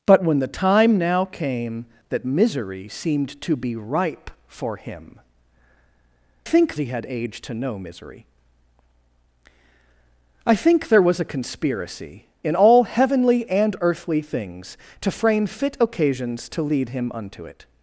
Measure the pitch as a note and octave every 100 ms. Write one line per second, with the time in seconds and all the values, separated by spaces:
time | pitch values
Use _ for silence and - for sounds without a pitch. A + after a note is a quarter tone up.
0 | - F#3+ E3+ D3 C3 - F#3+ G3+ A3+ G#3
1 | E3+ F3+ F#3+ - D3 B2 A#2 A2+ A#2 _
2 | _ B2 B2 D3 A3+ C#3+ F#2+ F#2+ G2 -
3 | E3+ D3 C#3 - - C#3 B2+ A2+ G#2+ D3+
4 | F3+ C3+ - - _ - A#2+ G#2 - E2+
5 | D#2+ - _ _ _ _ _ _ _ _
6 | _ _ _ _ - E4+ E4+ D3+ B2+ A#2+
7 | G#2+ B2 A#2 A2 - A2+ C3 G2+ F2+ -
8 | D2 - _ _ _ _ _ _ _ _
9 | _ _ _ _ _ _ _ _ _ _
10 | _ _ _ _ - A3 E4 E4+ - A3
11 | F3 F3 E3 C3+ A#2+ - D3 G#2+ F2 -
12 | D#2+ F#2 _ _ D3+ F3 G#3 A#3+ A#3 -
13 | B3+ C4+ B3 A#3+ - F#3+ G#3+ - F3 D#3+
14 | - D#3 D3+ C3+ G2 F2+ F2+ - - -
15 | G3+ - A3+ G#3+ G#3 - C#4 - A3+ -
16 | D3 B2+ B2 A#2+ - - D3+ D3 A#2+ B2+
17 | B2 A#2 G2 - D#2+ - - _